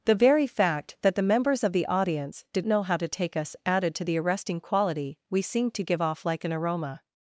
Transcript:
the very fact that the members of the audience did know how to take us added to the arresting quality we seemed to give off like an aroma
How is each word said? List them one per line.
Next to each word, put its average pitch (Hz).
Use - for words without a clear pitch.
the 220
very 269
fact 170
that 190
the 202
members 247
of 185
the 175
audience 165
did 185
know 214
how 180
to 165
take 175
us 151
added 185
to 180
the 165
arresting 175
quality 156
we 190
seemed 233
to 196
give 170
off 160
like 165
an 165
aroma 160